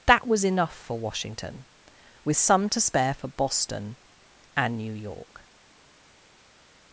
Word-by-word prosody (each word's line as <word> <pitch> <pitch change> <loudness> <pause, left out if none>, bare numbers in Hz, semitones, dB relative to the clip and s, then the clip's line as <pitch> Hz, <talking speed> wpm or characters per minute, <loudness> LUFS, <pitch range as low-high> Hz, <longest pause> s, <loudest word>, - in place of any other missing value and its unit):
That 245 +1 +7
was 220 -3 +2
enough 185 -4 0
for 120 - -8
Washington, 110 -1 -8 0.6
with 150 0 +1
some 200 0 +5
to 235 - +1
spare 135 -9 +2
for 140 -1 -11
Boston 125 -5 -2 0.6
and 115 - +1
New 110 -1 -8
York. 105 -2 -14
135 Hz, 120 wpm, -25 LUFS, -, 0.6 s, That